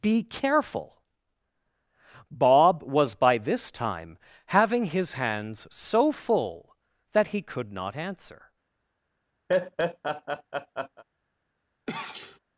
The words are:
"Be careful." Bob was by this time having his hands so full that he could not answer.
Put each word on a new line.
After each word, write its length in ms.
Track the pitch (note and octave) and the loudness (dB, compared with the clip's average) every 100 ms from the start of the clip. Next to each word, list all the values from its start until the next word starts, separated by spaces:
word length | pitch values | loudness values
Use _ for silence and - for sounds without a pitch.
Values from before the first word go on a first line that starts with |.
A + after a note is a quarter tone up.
"Be 220 | G#3+ A3+ | 2 0
careful." 800 | - - C4+ D4+ - - D2 _ _ _ _ _ _ _ _ _ _ _ _ - _ | -2 -4 2 2 0 -8 -10 _ _ _ _ _ _ _ _ _ _ _ _ -20 _
Bob 520 | A#2 B2+ C3+ E3+ E3 | 2 6 8 6 4
was 320 | C3 C#3 C#3 | 0 2 0
by 220 | G2+ B2+ A#2+ | 4 2 4
this 340 | G#2+ A#3+ - | -2 -4 -6
time 460 | - A#2 F2 E2 E2 _ - - | -6 -6 -6 -10 -20 _ -20 2
having 380 | F#3+ A3 A#3+ | 2 4 0
his 300 | G3+ F3 F3+ | -2 -2 -4
hands 540 | C3 B2 G#2+ G#2+ A2 - | -4 -2 -2 -6 -12 -16
so 440 | - - A3 D4+ | -14 0 2 2
full 640 | - - G#3 G#2 E2 - _ _ _ _ | 0 0 0 0 -8 -20 _ _ _ _
that 160 | G#2+ G#2 | 0 0
he 140 | - | -4
could 300 | - - A2 | -6 -10 -8
not 240 | G2 F#2+ B2+ | -6 -8 -8
answer. 540 | F3+ F#3+ - E2 _ _ _ _ _ _ _ _ _ _ _ F3+ F#3 - E3+ - D3 D3+ - D3 _ C#3+ - - C3+ - - _ _ _ _ _ _ _ - - - - - - _ | -10 -12 -18 -20 _ _ _ _ _ _ _ _ _ _ _ 0 0 -6 -6 -6 -10 -10 -10 -12 _ -12 -10 -12 -12 -16 -20 _ _ _ _ _ _ _ -12 -10 -12 -14 -16 -20 _